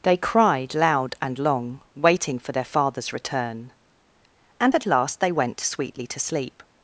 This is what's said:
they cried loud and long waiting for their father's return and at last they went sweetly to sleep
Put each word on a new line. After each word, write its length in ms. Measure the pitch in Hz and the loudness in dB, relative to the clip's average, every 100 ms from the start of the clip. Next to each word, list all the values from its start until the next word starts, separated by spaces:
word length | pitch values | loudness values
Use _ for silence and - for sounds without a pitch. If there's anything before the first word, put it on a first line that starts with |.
they 140 | 190 180 | 2 2
cried 560 | - 226 220 135 131 | 2 4 4 2 -2
loud 420 | 156 160 143 131 - | 0 2 2 -2 -6
and 160 | 135 127 | -6 -2
long 440 | 147 131 120 135 _ | 0 0 -4 -12 _
waiting 440 | - 160 180 - 127 | 2 2 4 -2 -6
for 120 | - | -4
their 140 | 131 | -4
father's 480 | 127 156 139 120 - | -2 0 0 -2 -8
return 600 | 131 - 135 120 113 123 _ _ _ _ _ _ _ _ _ | -8 -4 -4 -4 -8 -14 _ _ _ _ _ _ _ _ _
and 160 | 247 | 2
at 120 | 294 | 2
last 340 | 208 135 131 - | 4 2 2 0
they 120 | 185 | 0
went 280 | 160 120 - | 2 0 -2
sweetly 480 | - - 135 - 120 | -6 -4 -6 -6 -10
to 120 | - | -8
sleep 440 | - 156 131 _ - _ | -4 -4 -6 _ -20 _